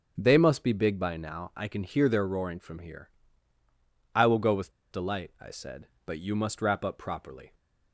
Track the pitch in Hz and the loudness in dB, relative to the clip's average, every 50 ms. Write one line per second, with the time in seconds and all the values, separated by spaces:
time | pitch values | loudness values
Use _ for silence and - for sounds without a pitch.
0 | _ _ _ - 101 120 139 156 165 165 139 - _ 127 110 95 107 107 101 92 | _ _ _ 0 4 6 6 8 6 6 4 2 _ -2 0 2 2 0 2 0
1 | 90 87 85 82 80 78 78 85 87 - _ - 101 107 - 104 95 - - 143 | -4 -4 -4 -6 -8 -8 -8 -10 -10 -12 _ -10 -10 -8 -6 -8 -8 -4 0 2
2 | 143 131 113 104 101 92 95 92 92 90 85 92 _ - 82 85 90 - - - | 2 4 4 2 0 0 -2 -2 -4 -4 -6 -10 _ -14 -14 -14 -14 -14 -16 -16
3 | - _ _ _ _ _ _ _ _ _ _ _ _ _ _ _ _ _ _ _ | -18 _ _ _ _ _ _ _ _ _ _ _ _ _ _ _ _ _ _ _
4 | _ _ _ 110 120 117 117 110 104 110 104 98 92 - _ _ _ _ - 98 | _ _ _ 4 6 6 6 4 4 2 2 2 -2 -8 _ _ _ _ -8 -6
5 | 90 98 101 95 85 - _ _ - - - - - 67 64 71 - _ _ _ | -4 -4 -4 -6 -8 -12 _ _ -18 -16 -16 -14 -12 -12 -14 -14 -16 _ _ _
6 | _ - 82 78 87 98 104 107 107 107 - - 110 104 101 - - 98 - - | _ -10 -10 -8 -6 -4 -2 -2 -2 -4 -4 -2 0 0 0 0 -2 -8 -8 -8
7 | - - 87 80 - - 65 65 64 - _ _ _ _ _ _ _ _ | -8 -8 -8 -8 -10 -16 -18 -18 -18 -20 _ _ _ _ _ _ _ _